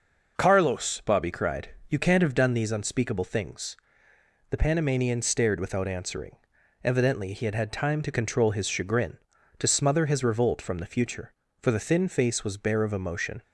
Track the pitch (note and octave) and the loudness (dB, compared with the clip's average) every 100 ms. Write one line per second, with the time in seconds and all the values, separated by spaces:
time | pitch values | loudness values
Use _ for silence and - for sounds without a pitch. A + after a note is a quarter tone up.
0 | _ _ _ - F3 G3 D#3 G#2+ - - | _ _ _ 2 6 6 4 0 -4 -6
1 | - G2 E2+ - F2 C#2+ - - - D3 | 2 2 2 -2 -2 -2 -10 -18 -6 0
2 | F3 F3+ E3+ B2+ B2+ A#2+ A2 A2 - - | 4 4 4 4 2 2 -2 -4 -2 -2
3 | A#2+ G2 F#2 A2+ D#2+ A#1 - - _ _ | 0 -2 -2 -4 -6 -10 -14 -14 _ _
4 | _ _ _ _ _ B2 D3+ E3 D3 C3 | _ _ _ _ _ 0 2 2 0 2
5 | B2+ A#2+ - - A2+ F2+ F#2+ G2 F#2+ F#2 | 0 0 -2 2 2 2 -2 -2 -4 -4
6 | F2+ - - - _ _ _ _ B2 B2+ | -6 -10 -10 -16 _ _ _ _ 0 2
7 | B2+ C3+ F#2+ F#2+ A2 G#2+ G#2+ - C#3+ D3+ | 2 0 -6 -4 -4 -2 -4 -2 -2 -2
8 | D3+ B2+ A2 - A2 G2+ F#2+ - F#2 A#2 | -2 -4 -2 2 2 2 -4 -4 -2 -2
9 | F#2+ - _ _ _ _ - - C#3+ D3+ | -2 -8 _ _ _ _ 0 2 2 2
10 | D3+ C#3+ B2 A2 A#2+ D2+ - F2+ E2+ - | 2 2 0 2 2 0 -4 -6 -4 -2
11 | A#2+ - - _ _ _ - G#2+ - E3+ | -2 -4 -14 _ _ _ 0 0 2 0
12 | F#3 - A#2+ - A2 G2+ G#2+ A2 G#2+ G2+ | 2 0 0 0 -6 -4 -2 0 0 -2
13 | F2+ E2+ - - _ | -4 -4 -6 -6 _